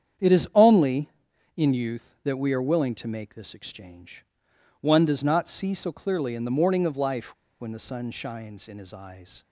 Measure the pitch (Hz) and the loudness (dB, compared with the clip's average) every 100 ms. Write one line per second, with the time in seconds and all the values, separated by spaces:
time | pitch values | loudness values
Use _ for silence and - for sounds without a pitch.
0 | _ _ 185 180 - 208 226 214 139 131 | _ _ 4 4 6 8 8 8 4 0
1 | 156 _ _ _ _ - 147 127 117 117 | -6 _ _ _ _ 0 2 2 -2 -6
2 | _ _ 143 135 139 131 131 170 135 117 | _ _ -6 -2 -2 -2 0 0 0 -4
3 | 117 110 104 - 101 104 - - 92 87 | -8 -8 -10 -16 -18 -16 -18 -16 -18 -20
4 | 90 - _ _ _ _ _ _ 147 156 | -20 -20 _ _ _ _ _ _ 4 4
5 | 160 139 143 165 - - 196 190 175 - | 4 2 0 0 -2 -6 -6 -4 -8 -8
6 | 196 185 131 117 120 135 180 185 170 139 | -6 -4 -4 -4 -4 0 2 2 -2 -2
7 | 135 127 - - _ _ 117 113 - 123 | -4 -4 -10 -20 _ _ -12 -10 -10 -8
8 | 120 - 131 117 110 101 - 104 92 95 | -8 -8 -10 -10 -14 -16 -16 -16 -14 -16
9 | 98 92 90 - _ | -16 -18 -20 -20 _